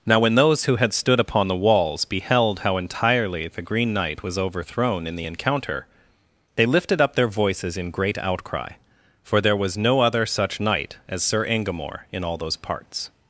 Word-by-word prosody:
Now 110 0 +6
when 115 0 +4
those 150 +3 +5
who 130 -3 +2
had 120 -4 +2
stood 125 +5 +3
upon 105 -4 +2
the 95 - 0
walls 90 -5 +3
beheld 105 +1 +1
how 95 -1 0
entirely 95 -2 0
the - - -10
Green 110 +5 -1
Knight 85 -7 -3
was 90 +1 -5
overthrown 95 +2 -2
in 85 +1 -7
the 85 -1 -6
encounter, 130 +12 -3 0.7
they 115 - +5
lifted 175 - +2
up 140 0 +2
their 125 -1 +4
voices 95 -4 -2
in 90 -1 -5
great 95 +4 -2
outcry; 90 -1 -5 0.5
for 105 -1 +2
there 105 -1 +4
was 100 -2 -2
no 120 +5 +3
other 115 -2 +3
such 100 -2 -2
knight 105 -2 -1
as - - -3
Sir 110 0 +1
Engamore 105 -7 -4
in 95 -1 -5
all 85 0 -4
those 80 -1 -4
parts. - - -7
105 Hz, 190 wpm, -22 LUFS, 90-115 Hz, 0.7 s, Now